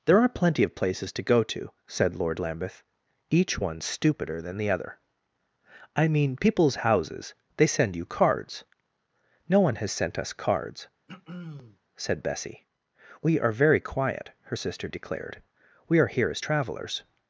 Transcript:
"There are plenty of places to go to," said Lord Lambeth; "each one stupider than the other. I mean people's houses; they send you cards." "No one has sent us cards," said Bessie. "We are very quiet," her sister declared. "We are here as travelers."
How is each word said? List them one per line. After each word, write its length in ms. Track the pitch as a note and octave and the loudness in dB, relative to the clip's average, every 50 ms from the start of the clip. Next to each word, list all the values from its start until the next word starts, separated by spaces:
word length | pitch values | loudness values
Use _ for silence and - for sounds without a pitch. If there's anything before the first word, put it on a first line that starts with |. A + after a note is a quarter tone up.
| _ | _
"There 140 | - F3 G#3+ | 6 6 6
are 100 | A#3+ B3 | 6 2
plenty 340 | _ - F3+ F3 D3 - A2 | _ 2 2 2 4 4 2
of 120 | F2+ _ | 2 _
places 360 | - G#2 F#2 F#2+ - G2 F#2 | -2 -2 -2 -2 -4 -8 -8
to 120 | - - G2 | -8 -6 2
go 200 | - A#2+ A#2+ A2 | 4 4 4 4
to," 260 | - - - - - _ _ _ | 0 -6 -8 -10 -12 _ _ _
said 300 | _ - - G#2+ F2+ F2+ | _ 0 2 2 2 2
Lord 240 | F2+ F2+ E2 D#2+ E2 | -2 -2 -2 -2 -2
Lambeth; 420 | F2+ E2 D#2+ E2 F2+ F#2+ - - _ _ _ _ _ _ _ _ _ _ | -4 -4 -4 -4 -6 -8 -8 -14 _ _ _ _ _ _ _ _ _ _
"each 300 | D3+ E3+ F#3 - - | 2 2 2 2 -2
one 240 | - G2+ E2+ E2 D#2+ | -4 -4 -4 -4 -6
stupider 600 | - - - - - D#3 D3 - - - D#2+ E2 | -8 -10 -6 0 0 0 0 0 -6 -6 -6 -8
than 160 | E2 F2 F#2 | -8 -8 -6
the 120 | G#2 G#2+ G#2 | -4 0 0
other. 280 | F#2+ E2+ - - - _ _ _ _ _ _ _ _ _ _ _ _ _ _ _ - - - _ _ | 0 0 -2 -10 -12 _ _ _ _ _ _ _ _ _ _ _ _ _ _ _ -20 -20 -20 _ _
I 140 | D3 D#3 | 0 2
mean 300 | D#3+ D#3 D3+ C#3+ C#3 B2+ | 2 4 2 2 0 0
people's 500 | - - A3 A3 - E3+ C#3 - - - | 2 2 2 4 4 4 4 2 2 2
houses; 460 | A2+ A2 F#2+ D#2+ - - - - - - _ _ _ _ | 4 4 4 2 -2 -8 -12 -12 -14 -18 _ _ _ _
they 100 | - D#3 | 2 2
send 300 | D3+ - - C3 G2+ F2 | 2 4 0 0 0 0
you 80 | E2+ E2+ | -6 -8
cards." 580 | _ - - G3 D#3 E2+ A#1 - - - - - _ _ _ _ _ _ _ _ _ _ _ _ _ _ _ _ - | _ 0 2 2 2 2 0 -4 -12 -16 -18 -18 _ _ _ _ _ _ _ _ _ _ _ _ _ _ _ _ 2
"No 100 | F3+ G3+ | 4 4
one 160 | F#3+ D3 A2+ | 4 4 0
has 160 | - A2 F#2+ | -2 -4 -6
sent 260 | - - F#2 D#2+ - | -2 -2 -2 -2 -2
us 140 | - - - | -6 -8 -8
cards," 560 | - - - - G2+ D2 B1 A1 - - - _ _ _ _ _ F#3+ - _ - F3 F3+ F3 D#3+ D3+ C#3 A2+ A2+ G#2 _ _ _ _ | -10 -4 0 0 0 0 -2 -8 -12 -14 -20 _ _ _ _ _ -20 -20 _ -16 -14 -14 -12 -14 -16 -16 -20 -20 _ _ _ _ _
said 280 | - - - F#2+ D#2 - | -10 -4 -4 -4 -2 -2
Bessie. 420 | C#2+ C#2+ - - - - - _ _ _ _ _ _ _ _ - - - - | -6 -6 -6 -10 -12 -14 -16 _ _ _ _ _ _ _ _ -20 -20 -18 -2
"We 160 | - D#3 E3 - | 0 0 2 2
are 140 | - A#2 | 2 0
very 280 | A2 A2 C#3+ D#3 C3+ F#2+ | 2 4 4 6 6 4
quiet," 520 | _ - - C#3 C3+ B2+ G2 - - - _ _ _ | _ -2 -4 -2 -2 -2 -4 -6 -10 -14 _ _ _
her 100 | - A#2+ | -8 -8
sister 340 | - - F#2+ E2+ - - E2 | -6 -6 -8 -6 -6 -10 -10
declared. 540 | E2 F2 - - - - - - - - _ _ _ _ _ _ _ _ _ _ | -10 -12 -8 -8 -8 -8 -8 -12 -14 -16 _ _ _ _ _ _ _ _ _ _
"We 100 | E3 E3 | 4 4
are 100 | C3+ G#2 | 4 4
here 220 | - B2 A2 E2 | 2 0 0 0
as 100 | C#2+ | 0
travelers." 640 | - - - D3+ D3+ C3+ - B1+ - - - - - - _ _ _ _ | -4 -4 -2 -2 -2 -2 -4 -6 -10 -8 -10 -10 -10 -12 _ _ _ _